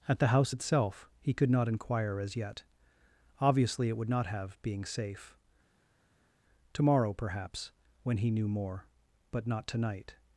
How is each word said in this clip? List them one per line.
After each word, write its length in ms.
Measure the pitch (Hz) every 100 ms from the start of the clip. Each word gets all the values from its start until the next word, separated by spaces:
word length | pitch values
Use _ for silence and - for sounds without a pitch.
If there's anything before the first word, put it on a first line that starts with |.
| -
At 100 | 127
the 100 | 127
house 280 | 131 135
itself 560 | 123 - 151 104 - - _
he 120 | -
could 180 | - 135
not 160 | 127 117
inquire 540 | 110 - 117 107 98
as 160 | 98 113
yet; 260 | 104 - _ _ _ _ _ _ _ -
obviously 480 | 139 135 120 - 120
it 80 | 113
would 120 | 113
not 180 | 123 92
have 300 | 104 95 -
being 220 | 113 101
safe; 520 | 98 - 104 98 - - _ _ _ _ _ _ _ _ _ _ _ _ _
tomorrow, 400 | - 143 139 110
perhaps, 580 | 98 107 98 95 - - _ _ _
when 140 | 123 110
he 160 | 117
knew 160 | 110 107
more, 380 | 104 98 92 - _ _ _ _
but 160 | 120 113
not 180 | 110
tonight. 520 | - 120 113 98 - - _